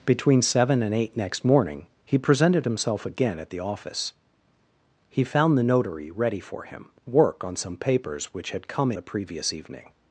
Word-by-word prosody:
Between 130 +1 +5
seven 125 +2 +4
and 105 -1 -1
eight 115 0 -2
next 110 0 -4
morning, 125 - +3 0.2
he 135 - +2
presented 155 +4 +4
himself 110 -2 -2
again 120 -10 -2
at 80 - -12
the 90 - -7
office. 100 +2 -5 1.0
He 135 - 0
found 150 +2 +3
the - - +2
notary 120 -12 0
ready 110 +2 -2
for - - -12
him, - - -16 0.2
work - - +4
on 90 -1 -8
some 90 -2 -5
papers 125 - -2
which - - -8
had - - -9
come 135 -4 0
the - - -9
previous 100 -3 -4
evening. 80 -1 -15
120 Hz, 180 wpm, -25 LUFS, 95-130 Hz, 1.0 s, Between